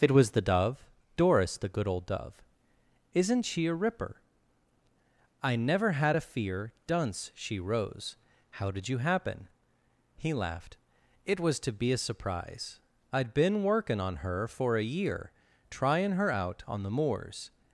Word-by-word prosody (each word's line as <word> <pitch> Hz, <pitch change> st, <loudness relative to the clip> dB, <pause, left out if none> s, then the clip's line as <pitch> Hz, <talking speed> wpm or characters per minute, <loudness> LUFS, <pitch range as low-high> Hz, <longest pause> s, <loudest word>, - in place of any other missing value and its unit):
It 150 Hz, -, +8 dB
was 135 Hz, -5 st, +8 dB
the -, -, +3 dB
Dove, 100 Hz, +8 st, +2 dB, 0.3 s
Doris 170 Hz, -, +5 dB
the 100 Hz, -, -4 dB
good 105 Hz, +2 st, -2 dB
old 90 Hz, -1 st, -2 dB
Dove. -, -, -5 dB, 0.8 s
Isn't 230 Hz, +8 st, +4 dB
she 170 Hz, -5 st, 0 dB
a 165 Hz, -, +1 dB
ripper?" 225 Hz, +6 st, -2 dB, 1.2 s
"I 125 Hz, -3 st, +3 dB
never 185 Hz, -, +3 dB
had 150 Hz, 0 st, +4 dB
a 160 Hz, -, +2 dB
fear 105 Hz, -3 st, -5 dB, 0.2 s
dunce 165 Hz, -, -1 dB
she 110 Hz, -4 st, -5 dB
rose. 110 Hz, +5 st, -3 dB, 0.4 s
How 100 Hz, 0 st, -4 dB
did 95 Hz, -1 st, -7 dB
you 130 Hz, -1 st, -1 dB
happen" 170 Hz, -, -1 dB, 0.7 s
He 160 Hz, 0 st, -2 dB
laughed. 85 Hz, -, -5 dB, 0.5 s
"It 200 Hz, +1 st, +2 dB
was 165 Hz, -6 st, +2 dB
to 135 Hz, -, -3 dB
be 120 Hz, +5 st, 0 dB
a 130 Hz, -, +3 dB
surprise. -, -, -5 dB, 0.3 s
I'd 130 Hz, -4 st, 0 dB
been 190 Hz, +8 st, +4 dB
workin' 200 Hz, -, +2 dB
on 95 Hz, -2 st, -3 dB
her 95 Hz, +4 st, -3 dB
for 120 Hz, -1 st, 0 dB
a -, -, +2 dB
year 165 Hz, -, -3 dB, 0.4 s
tryin' 170 Hz, +9 st, +2 dB
her 205 Hz, +2 st, +3 dB
out 90 Hz, -2 st, -3 dB
on 100 Hz, -1 st, -5 dB
the 95 Hz, -, -4 dB
moors. 145 Hz, +6 st, -2 dB
130 Hz, 160 wpm, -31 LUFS, 100-170 Hz, 1.2 s, It